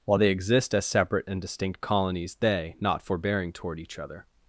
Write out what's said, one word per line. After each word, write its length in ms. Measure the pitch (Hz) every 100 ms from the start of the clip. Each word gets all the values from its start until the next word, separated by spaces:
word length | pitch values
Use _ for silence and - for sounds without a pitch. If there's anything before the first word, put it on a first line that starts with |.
While 140 | - 101
they 100 | 104
exist 460 | 92 95 127 -
as 120 | 101 -
separate 400 | 104 92 101 -
and 140 | 95
distinct 380 | 90 - 95 90
colonies 560 | - 101 95 90 87 -
they 360 | 113 95 82 -
not 220 | 101 80
forbearing 500 | - 90 101 101 87
toward 280 | - 90 82
each 180 | 82 -
other. 280 | 73 76 - _